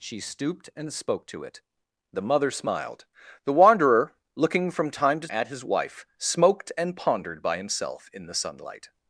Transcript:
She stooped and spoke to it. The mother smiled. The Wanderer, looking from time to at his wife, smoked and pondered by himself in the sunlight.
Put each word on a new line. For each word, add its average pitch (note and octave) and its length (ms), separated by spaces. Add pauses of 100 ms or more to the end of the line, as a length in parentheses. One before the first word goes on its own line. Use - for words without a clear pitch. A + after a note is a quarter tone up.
She A2+ 180
stooped - 560
and D#3 160
spoke - 360
to D2+ 160
it. - 180 (500)
The F#2+ 120
mother C#3 260
smiled. D#2 560 (400)
The C#3 80
Wanderer, D#3 640 (200)
looking F3 360
from D#3 180
time C#3+ 300
to D3+ 120
at A2 160
his B2+ 160
wife, F#2+ 420 (140)
smoked - 580
and F3+ 200
pondered E2+ 440
by E2+ 160
himself E2+ 560
in F2+ 140
the E2+ 80
sunlight. C#2+ 540 (200)